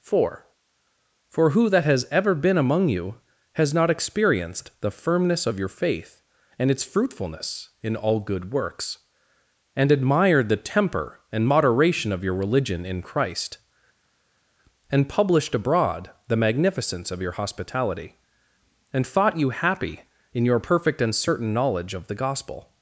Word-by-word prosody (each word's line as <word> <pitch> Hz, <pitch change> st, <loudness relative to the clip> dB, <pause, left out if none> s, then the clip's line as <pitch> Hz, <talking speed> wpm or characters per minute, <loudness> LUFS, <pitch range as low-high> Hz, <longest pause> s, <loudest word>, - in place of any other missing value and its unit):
Four -, -, -1 dB, 0.8 s
For 160 Hz, 0 st, +3 dB
who 225 Hz, +1 st, +4 dB
that 185 Hz, -5 st, +4 dB
has 135 Hz, -4 st, +3 dB
ever 190 Hz, +6 st, +3 dB
been 180 Hz, +3 st, +2 dB
among 160 Hz, +5 st, +3 dB
you 95 Hz, -, -4 dB, 0.3 s
has 155 Hz, -3 st, +2 dB
not 165 Hz, +1 st, +3 dB
experienced 95 Hz, -, 0 dB
the 105 Hz, -, -2 dB
firmness 175 Hz, -, 0 dB
of 95 Hz, -, -2 dB
your 95 Hz, -, -2 dB
faith, 95 Hz, -, -4 dB, 0.3 s
and 130 Hz, +2 st, +2 dB
its 130 Hz, -1 st, -1 dB
fruitfulness 130 Hz, -, -4 dB
in 110 Hz, 0 st, -3 dB
all 110 Hz, 0 st, 0 dB
good 95 Hz, -3 st, -6 dB
works; -, -, -4 dB, 0.8 s
and 135 Hz, +2 st, +3 dB
admired 140 Hz, -, +4 dB
the 110 Hz, -, +3 dB
temper 190 Hz, -, -2 dB
and 110 Hz, +1 st, 0 dB
moderation 145 Hz, -2 st, +4 dB
of 95 Hz, -1 st, -4 dB
your 95 Hz, -1 st, -1 dB
religion 95 Hz, -1 st, 0 dB
in 90 Hz, -1 st, -7 dB
Christ; -, -, -3 dB, 1.3 s
and 140 Hz, 0 st, +3 dB
published 170 Hz, -9 st, +2 dB
abroad 110 Hz, -, 0 dB, 0.2 s
the 115 Hz, -3 st, +1 dB
magnificence 115 Hz, -, 0 dB
of 90 Hz, -, -7 dB
your 95 Hz, -1 st, -4 dB
hospitality; 100 Hz, +2 st, -5 dB, 0.8 s
and 130 Hz, -2 st, 0 dB
thought 195 Hz, +1 st, +2 dB
you 140 Hz, -3 st, +2 dB
happy 175 Hz, +9 st, -2 dB, 0.3 s
in 120 Hz, -1 st, 0 dB
your 120 Hz, -1 st, +4 dB
perfect 160 Hz, +1 st, +1 dB
and 110 Hz, -2 st, +1 dB
certain 120 Hz, -7 st, 0 dB
knowledge 105 Hz, -8 st, -1 dB
of 90 Hz, -3 st, -10 dB
the 105 Hz, -, -6 dB
Gospel? 135 Hz, +3 st, -6 dB
130 Hz, 145 wpm, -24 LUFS, 105-165 Hz, 1.3 s, who